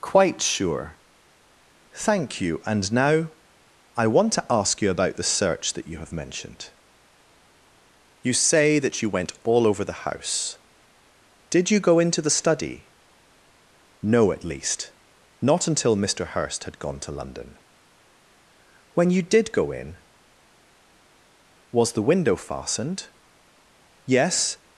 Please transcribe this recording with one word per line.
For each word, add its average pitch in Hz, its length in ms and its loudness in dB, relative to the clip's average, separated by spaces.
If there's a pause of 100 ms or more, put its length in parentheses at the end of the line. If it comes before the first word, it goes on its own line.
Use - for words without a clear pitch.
"Quite - 400 4
sure." 80 580 -4 (920)
"Thank - 480 -2
you. 82 240 -2
And 104 260 -2
now 151 400 2 (640)
I 113 120 2
want 185 260 4
to - 160 -2
ask 110 320 0
you 104 80 2
about 90 260 0
the - 160 -2
search - 420 -2
that - 140 -10
you 78 120 -12
have 80 120 -14
mentioned. - 580 -12 (1500)
You 127 100 0
say 151 460 4
that 131 220 -2
you 113 80 -2
went 92 340 -2
all 117 240 4
over 104 180 2
the - 240 -10
house. - 480 -6 (920)
Did 180 200 2
you 214 100 4
go 175 200 6
into 170 220 0
the 151 160 0
study?" - 560 -2 (1080)
"No 107 300 6
at 76 120 -6
least, - 480 -6 (480)
not 151 280 2
until 139 280 2
Mister 98 300 -2
Hurst - 380 -6
had - 160 -14
gone 71 220 -8
to - 100 -12
London." 65 480 -12 (1300)
"When 175 180 4
you 185 100 2
did 214 320 2
go 76 180 0
in, 67 280 -12 (1700)
was 117 220 2
the 107 140 0
window 143 280 4
fastened?" 107 720 -8 (960)
"Yes." 131 540 0 (180)